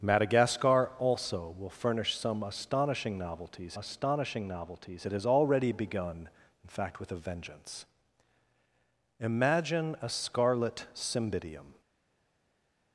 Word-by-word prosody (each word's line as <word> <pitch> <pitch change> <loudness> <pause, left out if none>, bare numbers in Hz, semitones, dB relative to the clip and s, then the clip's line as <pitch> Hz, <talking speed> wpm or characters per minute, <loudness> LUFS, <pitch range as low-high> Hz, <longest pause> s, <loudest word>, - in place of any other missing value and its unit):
Madagascar 120 +5 +5
also 125 -10 -1
will 95 -1 -9
furnish 115 +5 0
some 110 -2 -2
astonishing 110 +2 -1
novelties 85 +1 -10
astonishing 115 +1 -3
novelties; 90 0 -11
it 100 - -4
has 100 +4 -3
already 135 -1 +5
begun, 90 -7 -5 0.3
in - - -22
fact - - -6
with - - -12
a - - -4
vengeance. 85 -1 -10 1.3
Imagine 155 +8 +2
a 115 - -5
scarlet 120 0 +1
Cymbidium! 85 - -4
110 Hz, 100 wpm, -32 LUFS, 90-125 Hz, 1.3 s, Madagascar